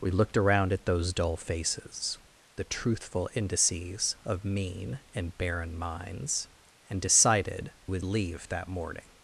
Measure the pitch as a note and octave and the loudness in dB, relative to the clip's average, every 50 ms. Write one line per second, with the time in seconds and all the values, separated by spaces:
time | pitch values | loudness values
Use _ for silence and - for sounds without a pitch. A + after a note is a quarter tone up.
0 | G2+ F#2+ F2 F#2 G#2+ - - A#2 G2 G2 G2+ G2+ G2 F#2+ G2 F#2 - - F2+ F2 | 0 2 4 4 2 4 4 4 6 6 6 6 4 4 2 0 2 2 2 2
1 | E2+ F2+ F2 - F2 E2+ E2 - - - F2 E2 D#2+ - - - - - - - | 2 0 0 0 0 0 0 -2 -4 -4 -4 -2 0 -2 -2 -4 -8 -14 -10 -6
2 | - - - - - - - - _ _ _ - F#2+ - - - - A#2+ A2+ - | -6 -6 -6 -6 -12 -20 -20 -20 _ _ _ -8 -6 -6 -6 -2 0 0 0 0
3 | - - - F2+ F2+ - - B2+ G#2 F#2 - - - - - E2 F2 F2+ G2 A2 | -4 -6 -4 -4 -4 -2 -2 -2 -2 0 2 2 2 2 2 -2 -6 -8 -4 -4
4 | - - - - - - G2+ F#2 G2 G2 G2 G2+ F#2+ F2+ F#2 F#2 F#2+ - B2+ - | -4 -4 -4 -4 -4 -4 -4 -2 -2 -2 -2 -2 -2 -4 -6 -6 -6 -6 -8 -8
5 | - - - A2 F2 E2+ - - F#2 F2 E2+ E2+ E2 E2 E2 D#2+ F2 E2+ E2 F2 | -10 -10 -6 -6 -6 -6 -4 -2 -2 -2 -2 -4 -4 -6 -6 -6 -6 -6 -6 -6
6 | F#2 F#2+ F#2+ - C3+ D3 - - - - - - - - _ _ _ - G#2 F#2+ | -8 -10 -8 -6 -4 -2 -2 -2 -4 -6 -14 -20 -20 -20 _ _ _ -6 -4 -2
7 | - F#2 - - - B2 A2 G#2 F2+ - - - D#2+ D#2+ - - - - F#2+ F2+ | 2 6 6 8 8 8 6 4 2 0 -6 -6 -8 -10 -12 -12 -6 -4 -4 -2
8 | F#2 F#2 G2+ A2 G2 E2+ E2+ E2+ - - F2+ E2+ E2+ E2+ F#2 F2+ E2 D#2 - - | -2 0 0 0 0 0 -4 -8 -6 -6 -6 -6 -4 -6 -6 -6 -6 -6 -8 -12
9 | - - - - | -14 -18 -20 -20